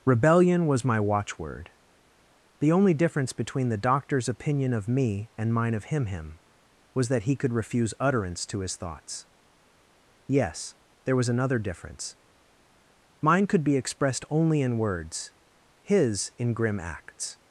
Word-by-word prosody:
Rebellion 170 +7 +6
was 135 -6 +2
my 115 -4 +2
watchword. 105 0 -3 0.9
The 150 +2 +4
only 185 0 +6
difference 150 -5 0
between 125 +2 -3
the 110 - -1
doctor's 130 +3 +1
opinion 135 0 -1
of 110 -3 -4
me 115 -4 -1
and 115 +1 -1
mine 115 0 +1
of 105 -2 -7
him 145 -3 -2
him 80 -4 -10 0.6
was 130 -2 +1
that 130 -4 +1
he 140 +1 +1
could 130 -1 -2
refuse 115 0 -1
utterance 110 -10 -1
to 105 -4 -5
his 95 0 -4
thoughts. 80 -8 -11 1.0
Yes - - -1 0.3
there 130 - +1
was 125 -1 +2
another 130 +2 +1
difference. 100 -7 -8 1.1
Mine 175 +6 +5
could 200 -5 +2
be 145 0 +3
expressed 135 0 -1
only 155 0 +3
in 125 -3 0
words 90 -7 -4 0.5
his 125 - +2
in 120 -1 -1
grim 115 -3 -1
acts. 85 -4 -9
125 Hz, 145 wpm, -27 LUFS, 105-140 Hz, 1.1 s, Rebellion